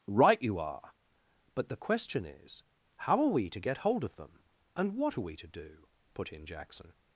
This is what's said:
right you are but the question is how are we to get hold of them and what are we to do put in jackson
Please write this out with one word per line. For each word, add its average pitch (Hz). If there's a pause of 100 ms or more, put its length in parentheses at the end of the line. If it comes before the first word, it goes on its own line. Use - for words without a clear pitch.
right 135
you 104
are 73 (600)
but -
the -
question 202
is 71 (340)
how 214
are 311
we 117
to 101
get 127
hold 214
of 101
them - (360)
and 196
what 285
are 123
we 85
to 82
do 78 (260)
put -
in 78
jackson 82 (220)